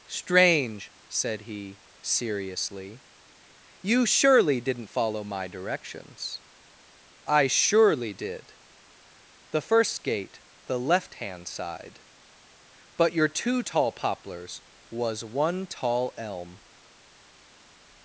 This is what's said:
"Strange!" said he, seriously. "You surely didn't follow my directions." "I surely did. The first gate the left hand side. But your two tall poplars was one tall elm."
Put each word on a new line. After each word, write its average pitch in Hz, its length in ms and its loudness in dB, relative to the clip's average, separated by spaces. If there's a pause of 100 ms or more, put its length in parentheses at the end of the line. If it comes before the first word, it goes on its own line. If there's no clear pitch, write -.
"Strange!" 160 840 4 (140)
said 110 340 -4
he, 104 400 -10 (200)
seriously. 98 1000 -4 (800)
"You 233 240 2
surely 220 540 6
didn't 120 280 -2
follow 107 380 -2
my 98 240 -4
directions." - 920 -10 (840)
"I 147 220 4
surely 147 640 4
did. 92 400 -8 (1000)
The 156 100 0
first - 420 2
gate 104 380 -4 (240)
the 127 140 -2
left 165 360 0
hand 90 320 -10
side. - 540 -10 (920)
But 165 180 4
your 156 140 4
two 247 360 0
tall 131 280 0
poplars 92 680 -6 (280)
was 117 340 -4
one 160 440 -2
tall 123 500 -2
elm." 95 440 -8 (1400)